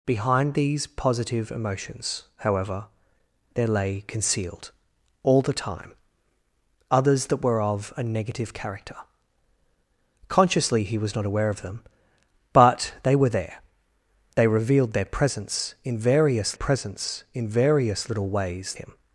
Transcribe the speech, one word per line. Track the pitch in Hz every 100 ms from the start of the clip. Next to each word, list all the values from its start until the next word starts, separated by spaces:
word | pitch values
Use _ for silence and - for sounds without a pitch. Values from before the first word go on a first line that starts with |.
| -
Behind | 113 117 127 143
these | 143 143 147 -
positive | - 131 120 120 117 110
emotions, | 120 107 98 - - - - _ _
however, | 107 95 98 95 101 _ _ _ _ _ _
there | - 113
lay | 104 98 98 -
concealed | 110 - - 87 - - _ _ _ _ _
all | 131 135
the | 131
time | 135 - 87 - _ _ _ _ _ _ _ _ _ _
others | 131 139 135 -
that | 139
were | 135 113
of | 104 104 104
a | -
negative | 117 110 107 107 110
character. | - 110 98 - - - _ _ _ _ _ _ _ _ _ _ _ -
Consciously, | - 185 170 - 117
he | 92 110
was | 107
not | 107
aware | 101 104 107
of | 101
them, | 90 107 - _ _ _ _ _ _
but | 139 123 120 - -
they | 131
were | 139 135
there; | 107 85 - _ _ _ _ _ _ _
they | - 113
revealed | 110 113 139 120
their | 107
presence | 95 - 143 - 98 - - -
in | 135 113
various | 117 143 151 117 98
presence | - - 135 104 - - - -
in | 131 110
various | 113 135 151 117 98 -
little | 107 98
ways | 101 92 90 92
him. | - - _ _